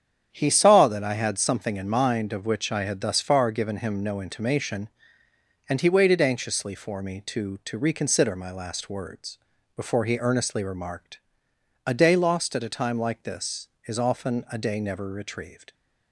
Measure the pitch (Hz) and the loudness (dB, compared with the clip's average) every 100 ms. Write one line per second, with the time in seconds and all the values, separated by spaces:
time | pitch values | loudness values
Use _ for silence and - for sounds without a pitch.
0 | _ _ _ - 147 - 196 208 139 104 | _ _ _ -2 2 6 8 10 8 2
1 | 104 104 110 101 - 120 117 101 98 113 | -2 0 0 0 0 0 -2 -4 0 2
2 | 131 117 107 104 107 107 - 107 98 98 | 2 0 -2 -4 -2 -2 -2 -4 -4 -4
3 | 107 - - 143 120 110 107 101 113 101 | -2 -2 4 4 4 0 -4 -2 -4 -2
4 | 104 101 92 - 110 143 - 101 104 _ | -2 -4 -8 -4 -2 0 -2 -8 -8 _
5 | _ _ _ _ _ _ - 135 175 190 | _ _ _ _ _ _ -4 0 4 4
6 | 196 180 139 123 - - 104 98 - 98 | 4 4 2 2 -4 -6 -6 -10 -8 -6
7 | 98 95 - 117 101 95 - 113 151 156 | -6 -8 -6 -4 -4 -6 -10 -2 -2 -2
8 | 143 - 127 92 90 92 90 - - 98 | 0 2 2 0 -8 -8 -8 -10 -8 -8
9 | 85 - - - _ _ _ - - 127 | -8 -12 -16 -16 _ _ _ -12 0 0
10 | 110 120 120 127 - 110 98 92 90 87 | 2 0 2 0 0 -4 -4 -6 -8 -10
11 | _ - _ _ _ _ _ _ - 120 | _ -20 _ _ _ _ _ _ -6 4
12 | 165 180 175 170 - - 113 - 120 117 | 6 6 4 0 -2 -4 -6 -4 -2 0
13 | 113 113 - 92 - - - _ - 113 | -2 -4 -8 -8 -8 -10 -14 _ -8 0
14 | 120 123 135 120 - 117 113 107 104 95 | 0 0 -2 -4 -6 -6 -4 -4 -4 -6
15 | 98 98 101 - 82 - - _ _ _ | -8 -8 -10 -12 -14 -18 -20 _ _ _
16 | _ | _